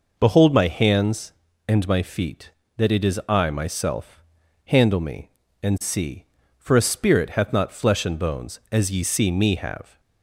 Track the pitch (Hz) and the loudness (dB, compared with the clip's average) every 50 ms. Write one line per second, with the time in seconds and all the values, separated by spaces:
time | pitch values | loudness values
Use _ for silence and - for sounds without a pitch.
0 | _ _ _ _ - 113 - 165 160 156 139 113 90 85 - - 113 107 101 101 | _ _ _ _ 0 4 6 6 6 6 6 2 0 0 0 2 2 4 4 2
1 | 101 104 113 - - - _ _ _ _ _ _ _ - 110 107 92 92 95 92 | 2 0 -2 -4 -10 -16 _ _ _ _ _ _ _ 0 0 0 2 0 0 -2
2 | 90 - - - 92 76 - _ - - _ _ _ _ _ - 113 104 107 101 | -2 -4 -6 -6 -6 -6 -6 _ -20 -20 _ _ _ _ _ -2 0 0 2 2
3 | 95 101 90 - - - 107 98 87 78 73 73 76 85 - - - 85 64 57 | 0 0 -2 -2 -4 -2 0 0 0 0 -2 -4 -6 -6 -6 -4 -4 -4 -4 -6
4 | - - - _ _ _ _ _ _ _ _ _ _ - - 135 120 107 98 90 | -10 -14 -20 _ _ _ _ _ _ _ _ _ _ 0 2 4 4 4 2 -2
5 | 82 76 57 50 - _ _ _ _ _ _ _ - 101 101 92 - - - 104 | -4 -6 -8 -12 -16 _ _ _ _ _ _ _ -2 -2 -2 -2 -4 -6 -6 -6
6 | 85 71 64 - _ _ _ _ _ _ _ _ _ - 135 123 - - - - | -6 -6 -10 -14 _ _ _ _ _ _ _ _ _ 2 4 4 4 2 -4 -2
7 | - 208 160 95 78 - - 110 104 - - 104 92 - - - - 110 101 - | 2 2 2 2 0 -2 -2 -4 -2 0 0 -2 -2 -4 -6 -2 0 0 0 0
8 | - 90 82 78 90 82 71 65 62 57 - - _ _ 107 110 101 95 95 92 | -2 -6 -4 -4 -4 -4 -4 -6 -10 -14 -16 -20 _ _ -2 -2 0 0 -2 -4
9 | 85 - - - 110 92 87 92 107 107 92 82 - 62 50 - - _ _ _ | -4 -4 -2 0 0 0 2 0 0 0 0 -2 -6 -10 -10 -12 -14 _ _ _
10 | _ _ _ _ | _ _ _ _